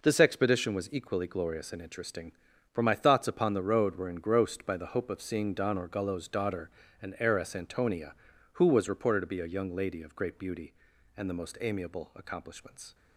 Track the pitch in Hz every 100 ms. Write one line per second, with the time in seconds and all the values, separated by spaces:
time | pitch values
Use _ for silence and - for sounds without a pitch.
0 | 156 143 156 - 127 123 113 98 87 143
1 | - 92 90 95 85 80 - 85 85 -
2 | 87 85 82 _ _ _ _ - 117 104
3 | 147 135 - - 110 101 95 113 101 90
4 | 92 85 104 117 110 - - 90 85 123
5 | - 98 - 110 104 92 101 98 87 104
6 | 101 92 - 104 101 90 78 - - _
7 | 95 - 117 101 87 95 87 - 120 87
8 | 73 - - _ _ - 175 123 98 98
9 | 123 101 87 92 82 95 95 90 95 82
10 | 78 - 92 - 92 85 80 _ _ _
11 | _ - 95 87 82 - 117 101 85 90
12 | 76 - - 90 - - - - - _
13 | _